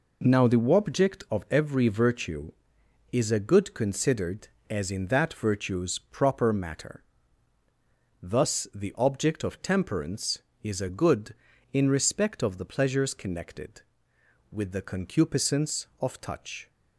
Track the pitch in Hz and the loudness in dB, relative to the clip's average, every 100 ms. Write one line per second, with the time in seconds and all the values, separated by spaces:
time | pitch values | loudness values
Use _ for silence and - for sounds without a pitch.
0 | _ _ 127 131 123 117 120 185 208 135 | _ _ 4 6 6 4 6 4 2 0
1 | 190 - - 104 - 135 151 135 120 101 | 0 0 -4 -4 0 0 2 2 2 4
2 | 120 120 - 76 73 _ _ _ _ _ | 2 2 -6 -8 -10 _ _ _ _ _
3 | _ 123 107 110 104 190 190 - 104 92 | _ -2 0 0 4 4 4 -4 -4 0
4 | - 117 87 104 - _ _ 107 92 95 | 0 0 -2 -6 -12 _ _ -4 -4 -4
5 | 92 131 160 - 110 104 - 92 90 - | 0 0 0 -2 0 0 -2 -4 -4 -8
6 | _ - 139 - 117 107 85 78 - - | _ 0 0 2 0 0 -4 -10 -14 -18
7 | _ _ _ _ _ _ _ _ _ _ | _ _ _ _ _ _ _ _ _ _
8 | _ _ 90 117 156 - - 101 101 - | _ _ -2 2 2 -2 -6 -8 -8 0
9 | 131 139 156 165 95 - - 190 180 92 | 0 2 -2 0 -6 -6 -2 0 0 -4
10 | 73 101 - - _ _ 104 95 95 95 | -6 -6 -6 -8 _ _ -8 -4 -6 2
11 | 170 117 107 - _ _ _ 139 139 139 | 4 4 -2 -18 _ _ _ 0 2 2
12 | - - 208 - 113 92 95 - 135 135 | 0 0 -2 0 -4 -2 -8 0 0 2
13 | 135 - 101 85 80 - 73 - _ _ | -2 -4 -6 -6 -8 -12 -14 -16 _ _
14 | _ _ _ _ _ 101 98 95 - 95 | _ _ _ _ _ -6 -4 -4 -6 -8
15 | 90 - 160 135 - 139 151 - - _ | -2 2 2 2 0 0 0 -4 -10 _
16 | 131 - - 76 - - - _ _ | -6 -6 -10 -10 -10 -14 -16 _ _